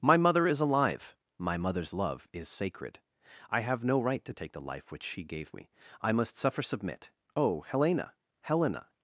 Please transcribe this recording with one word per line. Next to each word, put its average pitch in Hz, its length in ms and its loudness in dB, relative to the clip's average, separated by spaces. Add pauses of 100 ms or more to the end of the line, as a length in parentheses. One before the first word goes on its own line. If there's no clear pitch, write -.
My 151 140 8
mother 170 300 6
is 147 120 2
alive; 139 560 2 (220)
my 87 200 -2
mother's 87 360 -2
love 85 400 -4
is 85 160 -8
sacred. - 500 -8 (520)
I 113 80 0
have 117 240 -2
no 127 180 2
right 127 240 -2
to - 80 -10
take 82 200 -10
the 76 80 -10
life 69 300 -10
which 76 140 -12
she - 200 -10
gave 78 280 -10
me. - 160 -16 (320)
I 110 120 0
must 113 260 0
suffer 139 240 0
submit. - 480 -6 (260)
Oh, 107 240 2
Helena! 147 540 0 (260)
Helena!" 156 500 0 (140)